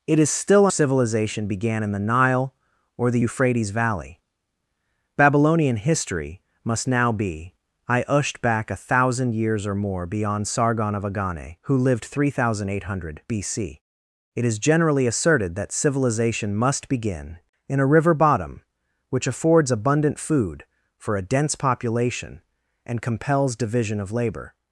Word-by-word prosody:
It 155 Hz, +1 st, +3 dB
is 155 Hz, -3 st, +5 dB
still 200 Hz, +6 st, +5 dB
civilization 115 Hz, -, +1 dB
began 110 Hz, +2 st, -3 dB
in 105 Hz, -1 st, -3 dB
the 100 Hz, -, -4 dB
Nile 130 Hz, +4 st, +2 dB, 0.4 s
or 120 Hz, 0 st, +1 dB
the 120 Hz, 0 st, +1 dB
Euphrates 120 Hz, -2 st, +1 dB
valley. 110 Hz, -9 st, -3 dB, 0.9 s
Babylonian 145 Hz, -2 st, +5 dB
history 95 Hz, -, -2 dB, 0.2 s
must 115 Hz, +2 st, -2 dB
now 120 Hz, -2 st, +3 dB
be 90 Hz, -5 st, -6 dB, 0.4 s
i 125 Hz, 0 st, +3 dB
ushed 145 Hz, 0 st, 0 dB
back 110 Hz, -3 st, 0 dB
a 100 Hz, -, -4 dB
thousand 125 Hz, +1 st, +1 dB
years 110 Hz, -2 st, -2 dB
or 100 Hz, -, -3 dB
more 100 Hz, -3 st, -4 dB
beyond 105 Hz, +2 st, -3 dB
Sargon 115 Hz, -1 st, 0 dB
of 105 Hz, 0 st, -5 dB
Agane, 90 Hz, -7 st, -6 dB
who 135 Hz, -2 st, 0 dB
lived 125 Hz, -3 st, +1 dB
three 145 Hz, 0 st, -1 dB
thousand 115 Hz, -7 st, -1 dB
eight 100 Hz, 0 st, -5 dB
hundred 85 Hz, -5 st, -9 dB
B 110 Hz, -4 st, -3 dB
C -, -, -6 dB, 0.6 s
It 120 Hz, -, -3 dB
is 115 Hz, -3 st, 0 dB
generally 150 Hz, -2 st, +3 dB
asserted 110 Hz, -, +2 dB
that 100 Hz, -, -7 dB
civilization 115 Hz, -7 st, 0 dB
must 125 Hz, +8 st, 0 dB
begin 90 Hz, -, -5 dB, 0.3 s
in 135 Hz, 0 st, -1 dB
a 135 Hz, -, +4 dB
river 160 Hz, +4 st, +6 dB
bottom 145 Hz, -, +2 dB, 0.5 s
which 130 Hz, 0 st, -2 dB
affords 160 Hz, +1 st, +3 dB
abundant 140 Hz, +6 st, +1 dB
food 110 Hz, -, -2 dB, 0.3 s
for 110 Hz, -, -4 dB
a 95 Hz, -, -3 dB
dense 135 Hz, +10 st, 0 dB
population 120 Hz, -2 st, -2 dB, 0.4 s
and 120 Hz, -2 st, -6 dB
compels 135 Hz, +2 st, -1 dB
division 110 Hz, -2 st, -2 dB
of 100 Hz, +1 st, -9 dB
labor. 120 Hz, -1 st, -5 dB
115 Hz, 150 wpm, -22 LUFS, 105-135 Hz, 0.9 s, river